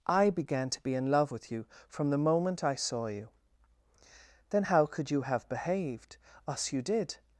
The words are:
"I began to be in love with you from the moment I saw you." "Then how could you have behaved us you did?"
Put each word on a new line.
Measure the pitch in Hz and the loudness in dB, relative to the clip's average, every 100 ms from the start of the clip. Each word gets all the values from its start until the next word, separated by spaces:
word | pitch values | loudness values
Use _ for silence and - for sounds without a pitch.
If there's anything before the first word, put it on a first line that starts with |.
| - | 2
"I | 180 202 | 4 4
began | 180 143 135 131 | 2 -2 -2 -2
to | - | -4
be | 135 | -2
in | 131 131 | 0 2
love | 143 147 | 4 2
with | 117 - | -2 -8
you | 117 110 - - | -8 -8 -18 -16
from | - 143 | -2 0
the | 143 | 2
moment | 151 165 180 180 | 4 4 2 -2
I | 151 135 | -2 -2
saw | - 120 113 | -4 -4 -4
you." | 104 107 _ _ _ _ _ _ _ - - - _ _ | -8 -12 _ _ _ _ _ _ _ -20 -20 -20 _ _
"Then | 202 | -2
how | 196 170 151 | 4 4 4
could | - 143 | 0 -2
you | 143 | -2
have | 127 123 - | 0 -4 -2
behaved | 120 170 190 160 117 - - - - - | -6 -2 -2 -4 -8 -14 -20 -20 -14 -10
us | 131 - | -6 -4
you | 135 | -4
did?" | 127 220 170 - _ | -2 -2 -2 -8 _